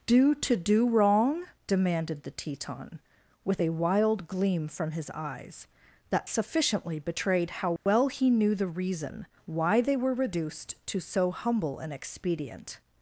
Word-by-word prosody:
"Do 255 +5 +7
to 275 -3 +1
do 215 +5 +3
wrong?" 230 +9 +4 0.2
demanded 165 -6 0
the - - -9
Teton, 150 +2 -8 0.5
with 195 -1 0
a 165 -1 +1
wild 190 +2 +2
gleam 185 -4 0
from 155 +1 -5
his 160 -2 -6
eyes, 150 - -9 0.4
that - - -1
sufficiently 210 - 0
betrayed 170 +2 0
how 180 -2 -2
well 205 +9 +3
he 260 -1 +2
knew 215 -3 +4
the 200 -2 -1
reason 185 +2 -5 0.2
why 165 +8 +2
they 280 +2 +1
were 260 0 +1
reduced 175 -12 -3
to 195 - -2
so 180 0 0
humble 215 - -2
an 160 -1 -7
expedient. 150 0 -6
185 Hz, 150 wpm, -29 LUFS, 165-220 Hz, 0.5 s, Do